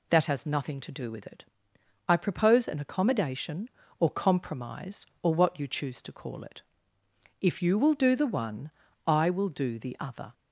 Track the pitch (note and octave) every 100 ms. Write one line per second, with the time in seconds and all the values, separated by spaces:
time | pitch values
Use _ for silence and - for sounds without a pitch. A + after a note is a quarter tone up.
0 | _ E3 D#3 C#3 D3+ D3 C3+ C#3 - C3+
1 | A#2+ A2 - - - _ _ _ _ _
2 | - E3+ - - G#3+ A#3+ A#3 D3 C#3+ -
3 | G3+ A#3 C#3+ C3 - D#3 A3+ _ _ _
4 | E3 - G3 F#3 - C3+ A#2+ A#2 - -
5 | - _ F3 D#3+ F3+ - C#3 - C#3 B2
6 | - - - G2+ G#2+ - _ _ _ _
7 | _ _ _ _ F#3+ - F3 G3+ D4 D4
8 | B3+ B3+ C#4+ E3 A2+ G#2+ D3 _ _ _
9 | - D#3 E3+ F#3 G3+ C#3+ C3 A2+ B2+ -
10 | C#3 A#2+ A#2 _ _